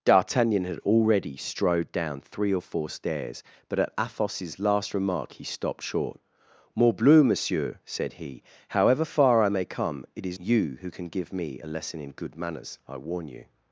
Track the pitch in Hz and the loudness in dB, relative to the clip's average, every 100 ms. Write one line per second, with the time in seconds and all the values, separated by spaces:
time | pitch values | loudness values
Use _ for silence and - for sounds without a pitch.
0 | - 98 92 131 117 101 90 82 - 113 | 6 6 4 0 2 2 0 -2 2 4
1 | 110 104 85 67 - - 95 85 82 95 | 4 2 0 -10 -10 -2 0 0 0 -2
2 | 80 69 - - 104 95 - 82 76 - | -4 -6 -10 -4 0 -2 -2 -6 -6 -6
3 | 90 78 62 60 - - _ 92 90 - | -4 -4 -6 -10 -18 -20 _ -2 -2 -2
4 | 120 - 104 - 87 78 104 104 - 101 | -6 -2 -4 -2 -8 -2 0 0 0 -2
5 | 98 85 62 - 71 - 80 - - 85 | 0 -2 -6 -12 -12 -6 -6 -4 -4 -4
6 | 69 - _ _ _ _ _ - 120 92 | -4 -8 _ _ _ _ _ 2 2 6
7 | 123 160 135 95 - 87 67 - - - | 8 8 8 2 0 -2 -2 -6 -12 -6
8 | 71 - 76 64 _ - _ 101 104 131 | -6 -6 -12 -12 _ -20 _ 2 4 4
9 | 160 - 135 117 104 98 92 - 92 71 | 0 4 4 6 4 0 -4 -4 -4 -4
10 | - - 95 90 90 117 82 65 92 - | -10 -8 -8 -6 0 2 2 -4 -10 -10
11 | 87 92 85 92 80 65 78 78 - 80 | -6 -6 -6 -6 -6 -8 -8 -8 -8 -10
12 | 71 69 80 80 85 76 - - - 67 | -10 -8 -10 -6 -8 -8 -12 -18 -14 -12
13 | 73 87 80 58 57 _ _ | -6 -6 -8 -12 -18 _ _